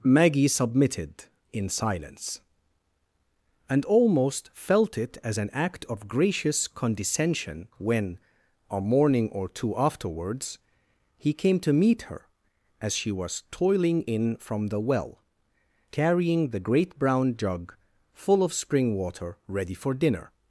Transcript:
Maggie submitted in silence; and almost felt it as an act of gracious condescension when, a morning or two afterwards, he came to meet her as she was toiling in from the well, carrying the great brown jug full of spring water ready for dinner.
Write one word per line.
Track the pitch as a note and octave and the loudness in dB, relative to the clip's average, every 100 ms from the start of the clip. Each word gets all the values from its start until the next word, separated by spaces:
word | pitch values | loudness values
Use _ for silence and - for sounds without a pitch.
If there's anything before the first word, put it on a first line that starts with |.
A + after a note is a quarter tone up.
Maggie | C3 C#3 E3+ C#3+ C#3+ | 6 6 6 4 2
submitted | - A#2+ B2 C#3 - D2+ - - _ _ | 2 0 2 2 0 -8 -12 -20 _ _
in | A2+ F#2+ | -6 -4
silence; | - A2 F2+ C#2+ - - - _ _ _ _ _ _ _ _ _ _ _ _ - | -2 -2 -2 -6 -12 -12 -12 _ _ _ _ _ _ _ _ _ _ _ _ -2
and | C3+ | -2
almost | C#3+ G#3+ A#3 D#3 C3 - - | 4 4 6 4 2 -2 -12
felt | - - G3 A3 - | -20 0 2 2 -2
it | A#2+ - | -6 -6
as | A2+ G#2+ | -4 -2
an | G2+ | -2
act | C3 F3 - | -2 -4 -6
of | - G#2+ G#2 | -10 -10 -4
gracious | A#2+ G3 F3+ D3+ D3+ - | 0 0 0 -2 -2 -4
condescension | - A#2+ G#2+ G2+ - D#3+ E3 - D#2 G2+ _ | -4 -2 -2 -4 -2 0 -2 -6 -12 -16 _
when, | G2 A#2 G2 F2 _ _ _ _ _ | -2 0 -2 -8 _ _ _ _ _
a | G2+ | -4
morning | G2 C3 D3 B2+ A2 | 2 4 4 2 0
or | G2+ F#2+ | -4 -8
two | - A2+ G2+ | -4 -4 0
afterwards, | D3 - G2 D#2+ F2+ C3 - - _ _ _ _ _ _ | -2 -2 -8 -6 -6 -6 -10 -14 _ _ _ _ _ _
he | D3 | -4
came | D3+ G3 F#3 | 0 2 2
to | D#3+ | 2
meet | D3 G#3+ A#3 | 4 4 2
her | - - _ _ _ _ _ _ | -4 -14 _ _ _ _ _ _
as | G#2+ | -4
she | - A2 | -4 -4
was | F#2+ F2 - _ | -4 -6 -8 _
toiling | - F#3 G3+ E3+ E3+ | -2 0 2 2 0
in | - A2 A2+ A2+ | 0 0 0 -2
from | - G#2+ G#2+ | -6 -4 -2
the | G#2 | -2
well, | A2 B2+ - - _ _ _ _ _ _ _ | 0 -2 -2 -12 _ _ _ _ _ _ _
carrying | - D#3+ F3 E3+ E3 D3 | -2 2 2 2 0 0
the | G#2+ | -2
great | F#2+ C3 F3+ - | 2 2 2 -2
brown | C3+ C3 C3 A#2 | 0 2 0 0
jug | G2+ F2+ F2 - _ _ _ | -2 -4 -8 -18 _ _ _
full | - - G3 | -8 2 4
of | F3+ | 4
spring | - - C#3+ B2 | -2 0 2 2
water | G2 F2+ - F2 - - | 0 -4 -6 -12 -12 -6
ready | G2 F#2 | -4 -4
for | F#2 C3+ | -4 -4
dinner. | C3 D#3+ F#2 - _ _ | 0 0 0 -6 _ _